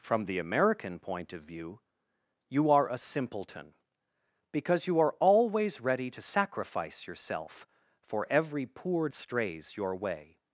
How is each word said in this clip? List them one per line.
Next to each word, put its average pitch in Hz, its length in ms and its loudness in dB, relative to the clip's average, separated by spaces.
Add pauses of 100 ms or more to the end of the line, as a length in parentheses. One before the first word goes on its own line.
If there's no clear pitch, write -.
From 110 240 0
the 92 140 -2
American 101 580 0
point 87 340 -6
of 82 120 -10
view 82 360 -12 (720)
you 147 200 2
are 143 200 6
a 123 80 -4
simpleton, 95 760 -6 (760)
because 170 340 0
you 170 140 2
are 156 220 4
always 208 580 4
ready 127 300 0
to 117 140 -12
sacrifice - 840 -2
yourself 85 600 -8 (340)
for - 300 -4
every 147 340 2
poor 165 480 -2
strays 95 640 -4
your 95 180 -2
way. 82 440 -6 (160)